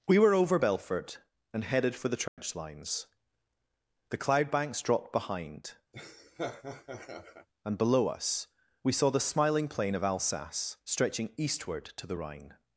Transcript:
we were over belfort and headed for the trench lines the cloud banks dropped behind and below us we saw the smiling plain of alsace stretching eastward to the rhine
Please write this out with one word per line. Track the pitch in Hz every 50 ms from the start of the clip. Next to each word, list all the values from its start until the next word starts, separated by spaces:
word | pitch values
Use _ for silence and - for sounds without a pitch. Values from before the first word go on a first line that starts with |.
| _
we | - 185 202
were | 220 214 196
over | 190 180 160 185
belfort | 165 127 107 98 92 - - 92 87 80 - - - _ _ _ _ _ _
and | - 110 110
headed | - 131 131 123 127 120
for | - - 123
the | 120
trench | - - - _ - - - -
lines | 85 80 78 76 73 71 - - - - _ _ _ _ _ _ _ _ _ _ _ _ _ _ _ _ _ _ _ _ _
the | -
cloud | 107 - - 135 143 151 147
banks | 147 143 147 147 117 -
dropped | - - 120 113 - -
behind | - 117 - - 98 90 82 73 76 - - - - _ _ _ - - - - - - - - _ - 165 123 - - - 135 123 - - - 127 - - - 95 80 - - - - - _ _ _ _
and | 107 104 92
below | 113 117 127 131 113 80
us | - - - - - - - _ _ _ _ _ _ _
we | _ 135
saw | 123 - 147 139
the | 131 135
smiling | - - - 151 147 151 151 151 151 147
plain | - - 107 98 98
of | 92 92
alsace | 98 95 92 - - - 76 73 78 - - - - - _ _
stretching | - - - 131 110 - - 113 107 _
eastward | - 156 139 - - - - 82 76 - - -
to | - -
the | 85 92
rhine | 85 80 76 73 73 73 71 - _ _ _ _